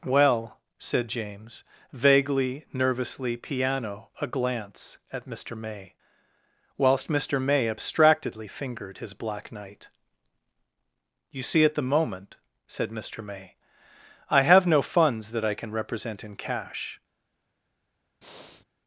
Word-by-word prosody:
Well," 130 -4 +3 0.2
said 120 - +1
James 110 -1 -7 0.3
vaguely, 140 +1 +3
nervously, 130 -1 -1
piano 130 -5 -3
a - - -2
glance 125 -5 -4 0.2
at - - -7
Mister 115 - -6
May. 105 -4 -10 0.8
Whilst 135 -1 +3
Mister 145 -2 0
May 130 -3 +2
abstractedly 110 -1 +3
fingered 110 -5 -9
his 100 - -9
black 105 +1 -7
knight. 105 -2 -13 1.4
"You 130 - -6
see 155 +4 +5
at 150 - +2
the 150 - -1
moment," 125 -9 -1 0.3
said - - -4
Mister 110 0 -3
May, 95 -3 -12 0.7
"I 140 - +6
have 180 +5 +8
no 155 -5 +5
funds 120 -12 +2
that 115 -2 -3
I 105 -1 +1
can 110 +1 -9
represent 110 -1 -5
in 105 -2 -13
cash. - - -6
120 Hz, 120 wpm, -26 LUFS, 110-140 Hz, 1.4 s, have